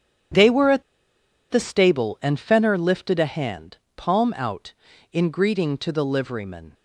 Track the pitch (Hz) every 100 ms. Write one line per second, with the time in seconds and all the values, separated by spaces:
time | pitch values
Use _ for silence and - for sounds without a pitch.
0 | _ _ _ - 220 247 277 269 _ _
1 | _ _ _ _ _ 240 - - 185 139
2 | 110 - 143 143 - 220 220 196 170 185
3 | - 175 151 - 127 87 82 - _ -
4 | - 196 240 180 120 98 - _ _ -
5 | _ 165 175 151 202 196 156 139 - 156
6 | 139 135 127 120 98 85 80 _